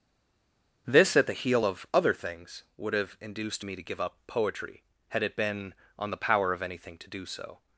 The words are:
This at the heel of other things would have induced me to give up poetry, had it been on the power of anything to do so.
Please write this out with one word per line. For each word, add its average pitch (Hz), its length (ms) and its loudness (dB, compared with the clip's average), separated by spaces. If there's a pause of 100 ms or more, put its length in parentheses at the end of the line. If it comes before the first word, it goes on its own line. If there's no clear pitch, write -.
(880)
This 151 280 8
at 139 100 8
the 104 80 -4
heel 123 320 2
of 95 300 -2
other 165 200 4
things 85 500 -10 (120)
would 107 180 -4
have 101 260 -2
induced 107 440 -8
me 98 140 -6
to 90 80 -14
give - 160 -8
up 92 180 -4 (100)
poetry, - 560 -2 (260)
had 110 140 0
it 101 120 -4
been 104 380 -4 (240)
on 104 140 -4
the 95 60 -4
power 98 360 2
of 90 80 -4
anything 90 380 -10
to - 100 -18
do 95 160 -8
so. - 340 -12 (180)